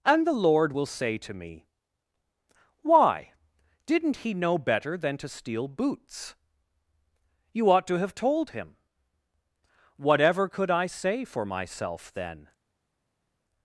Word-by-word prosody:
And 310 Hz, +4 st, +5 dB
the 340 Hz, -, +2 dB
Lord 160 Hz, -, +4 dB
will 140 Hz, +1 st, -2 dB
say 110 Hz, -4 st, -4 dB
to 105 Hz, 0 st, -13 dB
me, 85 Hz, -3 st, -15 dB, 1.2 s
'Why, 320 Hz, 0 st, +5 dB, 0.5 s
didn't 320 Hz, -4 st, 0 dB
he 230 Hz, -, -4 dB
know 175 Hz, -2 st, 0 dB
better 150 Hz, +2 st, -1 dB
than 145 Hz, -5 st, -4 dB
to 145 Hz, -, -10 dB
steal 120 Hz, -1 st, -7 dB
boots? 265 Hz, -, -6 dB, 1.2 s
You 220 Hz, -3 st, +3 dB
ought 185 Hz, 0 st, +6 dB
to 180 Hz, -1 st, 0 dB
have 195 Hz, 0 st, -3 dB
told 295 Hz, +6 st, 0 dB
him.' -, -, -11 dB, 1.2 s
Whatever 150 Hz, +7 st, +4 dB
could 195 Hz, +1 st, -3 dB
I 175 Hz, +1 st, +2 dB
say 195 Hz, +7 st, -3 dB
for -, -, -5 dB
myself 95 Hz, -3 st, -8 dB
then?" 85 Hz, -5 st, -10 dB
175 Hz, 130 wpm, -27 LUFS, 135-225 Hz, 1.2 s, ought